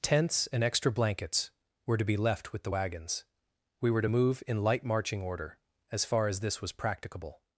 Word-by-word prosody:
Tents 155 +3 +4
and 125 -4 0
extra 120 +3 +3
blankets 110 -3 +1 0.3
were 115 - +2
to 110 - 0
be 105 +1 +2
left 110 +1 0
with 110 - -7
the - - -4
wagons. 95 -4 -3 0.6
We 120 - +3
were 115 -1 +3
to 110 - +2
move 125 +3 +3
in 110 -4 -1
light 115 +5 +3
marching 110 -3 -1
order 90 -2 -7 0.3
as - - +2
far 110 -2 +2
as 100 -2 -1
this 110 -1 -2
was - - -5
practicable. - - -6
110 Hz, 200 wpm, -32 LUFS, 100-120 Hz, 0.6 s, Tents